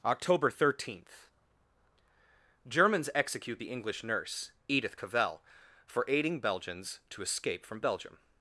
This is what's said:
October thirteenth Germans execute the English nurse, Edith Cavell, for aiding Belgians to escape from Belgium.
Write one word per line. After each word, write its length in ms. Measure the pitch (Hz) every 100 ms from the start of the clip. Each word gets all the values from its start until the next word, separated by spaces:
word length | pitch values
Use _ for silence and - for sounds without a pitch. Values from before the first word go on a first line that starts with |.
October 460 | 117 - - 180 139
thirteenth 800 | - 147 139 - 92 - - - _ _ _ _ _ _ _ _ _ _ _ _ _ 127
Germans 440 | 131 202 202 143
execute 460 | 147 139 - - 113
the 120 | 113
English 320 | 127 107 -
nurse, 520 | 113 107 78 - - _ -
Edith 280 | 139 107
Cavell, 460 | - 98 120 98 82 _ - - - -
for 180 | - 123
aiding 320 | 143 151 165
Belgians 640 | 110 92 92 90 95 - _
to 140 | -
escape 420 | 92 - - 87
from 160 | - 110
Belgium. 380 | 131 95 - - _ _